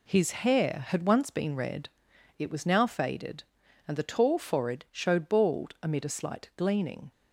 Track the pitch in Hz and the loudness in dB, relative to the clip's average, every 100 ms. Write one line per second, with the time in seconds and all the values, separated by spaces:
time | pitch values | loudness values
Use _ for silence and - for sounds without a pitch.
0 | - 196 165 - 240 262 175 - 135 180 | 2 2 2 0 2 4 2 -2 -4 0
1 | 175 233 285 - 151 135 127 - 143 _ | 4 4 4 -4 -4 -4 -4 -6 -12 _
2 | _ _ _ _ 151 156 175 190 240 - | _ _ _ _ -6 -4 2 2 2 0
3 | 131 135 - 151 - _ _ _ - 151 | -4 -4 -8 -12 -18 _ _ _ -6 -6
4 | - - 247 339 - 147 120 131 - - | -4 2 2 2 0 -2 -2 -6 -12 -4
5 | - 175 156 214 202 139 - - 165 147 | 2 2 4 2 4 0 -8 -6 -4 -2
6 | 147 - 151 143 - - 180 202 165 - | -4 -6 -8 -8 -14 -4 0 0 -2 -6
7 | 147 _ _ | -16 _ _